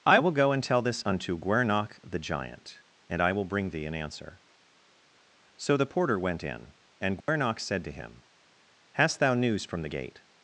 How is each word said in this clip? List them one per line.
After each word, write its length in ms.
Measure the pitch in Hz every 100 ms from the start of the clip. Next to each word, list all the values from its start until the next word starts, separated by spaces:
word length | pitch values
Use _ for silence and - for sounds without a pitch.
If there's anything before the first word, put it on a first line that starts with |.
"I 120 | - 104
will 140 | 165
go 200 | 143 139
and 120 | 135
tell 180 | - 123
this 220 | 120 113
unto 340 | 104 95 - 85
Gwernach 600 | 92 113 120 104 104 -
the 180 | 95 87
Giant, 600 | 76 76 62 62 - - _ _ _
and 140 | 85
I 100 | 87
will 140 | 98 92
bring 240 | 101 95
thee 160 | 82 76
an 80 |
answer." 460 | 80 76 - - - _ _ _ _ _ _ _ _ _ _ _ -
So 180 | -
the 120 | 143 135
porter 320 | 180 170 101
went 260 | 90 85
in, 280 | 80 58 58 _ _ _
and 160 | 95 95
Gwernach 420 | - 156 127 110
said 240 | - 98
to 60 | 80
him, 320 | 69 58 58 _ _ _ _ _ _ _
"Hast 280 | - 156 -
thou 120 | 139
news 320 | 123 123 101
from 160 | - 87
the 80 | 78
gate?" 360 | 73 64 - _ _